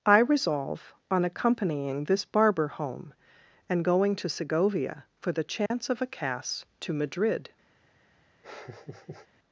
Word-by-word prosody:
I 205 0 +10
resolve 235 - +1 0.2
on 185 -1 +4
accompanying 170 - 0
this 190 +5 +2
barber 210 -8 +4
home, 150 +1 -8 0.6
and 175 -2 +1
going 190 +3 +4
to 185 -2 -5
Segovia 170 +5 -1
for 175 - -2
the 160 -1 -2
chance 225 - -3
of 250 0 -2
a 255 - 0
cast 260 - -4
to - - -5
Madrid. 155 +8 -1
185 Hz, 120 wpm, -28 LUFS, 155-215 Hz, 0.6 s, I